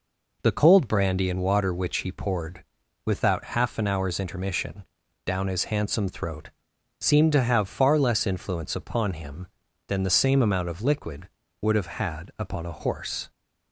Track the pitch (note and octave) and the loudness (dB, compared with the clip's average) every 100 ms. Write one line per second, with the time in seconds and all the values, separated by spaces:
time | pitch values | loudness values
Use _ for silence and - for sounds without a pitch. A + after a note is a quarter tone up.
0 | _ _ _ _ A#2 - D#3 F#3+ C3 G#2 | _ _ _ _ 0 6 8 8 6 2
1 | G2 F#2 F#2 F2+ F#2 G2+ F#2+ F2+ F2+ - | 2 2 0 0 2 2 2 -2 -2 -2
2 | F#2 - - F#2 D#2+ - - _ _ _ | -6 -4 -4 -2 -4 -10 -20 _ _ _
3 | - G2+ G#2+ F#2 - A#2 B2 - G#2 G2 | -4 0 2 0 -2 -2 -2 0 0 0
4 | F#2+ F2+ F#2 F#2 F#2+ F#2 E2+ - - _ | 0 -2 -4 -4 -4 -4 -6 -10 -18 _
5 | _ _ - F#2 G2 F#2 - G#2+ G#2 - | _ _ -4 -2 -2 -2 -2 -2 0 -2
6 | G2 - E2+ D#2 - _ _ _ _ _ | -2 -2 -6 -6 -12 _ _ _ _ _
7 | - D3 D#3 C#3+ A#2+ A#2 G2 - C3+ D3+ | 2 4 4 4 2 2 0 2 2 4
8 | C3 A2 G2+ F#2 - F2 D#2+ F#2+ - A#2 | 2 2 0 -2 -2 -4 -4 -8 -4 -2
9 | G#2 D#2 C#2+ D2+ F#2 _ _ _ - G2 | -2 -2 -8 -10 -12 _ _ _ -4 -2
10 | F#2+ - C3+ C3+ A2 F#2+ F2 E2+ A#2 D3+ | 0 2 4 4 4 2 -2 -2 0 0
11 | - C#2+ - _ _ _ G#2+ G#2+ F#2 - | -4 -10 -14 _ _ _ 0 0 -2 -4
12 | F#2+ D#2 F2 - G2+ F2+ E2+ - B2+ - | -4 -4 -10 -8 -6 -4 -6 -4 -4 -4
13 | - - - _ _ _ _ | -8 -10 -10 _ _ _ _